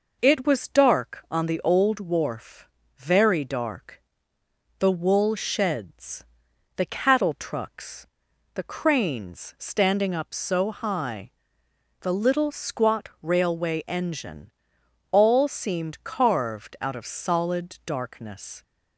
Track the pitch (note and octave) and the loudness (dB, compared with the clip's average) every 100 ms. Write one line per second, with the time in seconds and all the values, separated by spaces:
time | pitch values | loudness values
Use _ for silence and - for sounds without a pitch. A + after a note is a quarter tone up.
0 | _ _ B3+ D4 C#4 C4+ - - C#4 D3+ | _ _ 4 4 2 0 2 4 6 4
1 | A#2+ - _ D#3+ D#3+ E3 - F3+ G#3 G#3+ | 0 -14 _ -2 0 0 2 4 2 0
2 | F3+ E3+ C#3+ A2+ - - _ _ _ _ | -2 0 0 -4 -12 -20 _ _ _ _
3 | C#3 F#3 A3 F3 C3+ B2+ A#2 G2 - - | 0 4 4 2 -2 -4 -4 -6 -14 -20
4 | _ _ _ _ _ _ _ _ F#3+ F3+ | _ _ _ _ _ _ _ _ 0 2
5 | F3 G3 G#3 A3 - - F#3+ C3 F#2 _ | 2 4 2 -2 -4 0 0 0 -6 _
6 | - - - _ _ _ _ - F#3 - | -12 -12 -14 _ _ _ _ -4 -4 0
7 | C#4 C4 F#3 C#3+ - C#3 G#2 - - - | 2 4 2 -2 -8 -6 -8 -12 -16 -16
8 | - _ _ _ _ - - - D#4 C#4 | -20 _ _ _ _ -10 -8 0 2 2
9 | F#3+ B2 F#2 F2 - _ - - F#3+ G3 | 0 -4 -8 -12 -16 _ -6 2 2 2
10 | G3 F3 D3+ - - F#3 G3+ G3+ A3 F#3 | 0 -2 -6 -8 -2 0 0 -2 -4 -2
11 | C3+ G#2+ G#2+ _ _ _ _ _ _ _ | -4 -6 -12 _ _ _ _ _ _ _
12 | F#3 F#3 A3+ C4+ D4+ - - - A3 A3 | -2 2 2 2 -2 -4 -10 2 2 2
13 | - _ D#3+ F3+ F3 E3 E3 D#3+ - F3+ | -6 _ 0 2 2 0 -2 -4 -4 -4
14 | F3+ D#3+ G2 D3 - _ _ _ _ _ | -4 -6 -10 -14 -18 _ _ _ _ _
15 | _ G3+ G#3+ B3 C#4+ - G#3+ E3+ D#3+ - | _ 4 6 4 0 -2 -4 -4 -6 -10
16 | - - A#3+ E3 A#2 A2 - - C3 C3 | -14 0 2 2 -2 -6 -14 -8 -6 -6
17 | - - - E3+ E3+ F3 F3 - - C#3 | -10 -8 0 0 0 -4 -6 -14 -6 -6
18 | B2 - A2 G2+ - - _ _ _ | -6 -10 -12 -12 -14 -16 _ _ _